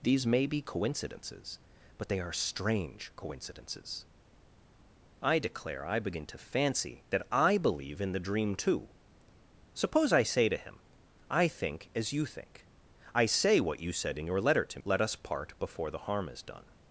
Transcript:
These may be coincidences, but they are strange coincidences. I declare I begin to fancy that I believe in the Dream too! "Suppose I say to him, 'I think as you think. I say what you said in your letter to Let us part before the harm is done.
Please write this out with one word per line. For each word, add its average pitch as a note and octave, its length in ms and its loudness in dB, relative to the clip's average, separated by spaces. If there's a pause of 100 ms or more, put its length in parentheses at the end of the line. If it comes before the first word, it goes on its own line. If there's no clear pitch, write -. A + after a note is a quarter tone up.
These C3 240 4
may B2 220 4
be D3 140 -2
coincidences, - 960 -4 (380)
but - 120 -6
they G2 100 2
are F2 140 -6
strange G2+ 800 -2
coincidences. - 880 -10 (1160)
I D3+ 160 2
declare D2 480 -4
I G2+ 140 0
begin F2 280 -4
to - 120 -14
fancy B2+ 720 -2
that F#2+ 200 0
I E3 280 4
believe D#2 420 0
in G2 100 0
the F#2+ 80 0
Dream G2+ 360 0
too! - 340 0 (840)
"Suppose D#4 360 2
I C#3+ 120 6
say A2+ 260 4
to F2+ 80 2
him, - 240 -14 (480)
'I E3+ 200 4
think - 440 -6
as A2+ 200 -2
you D3 120 0
think. - 420 -16 (460)
I A#2+ 140 6
say G3+ 320 6
what D#2+ 200 0
you E2+ 140 -2
said C#2+ 240 -2
in D#2 80 -4
your F#2 160 2
letter B2+ 240 4
to - 180 -12
Let G2 160 2
us A2 160 0
part - 420 -6
before E2 320 -4
the E2 200 -8
harm G2+ 200 -2
is B1+ 140 -12
done. G1+ 280 -16 (200)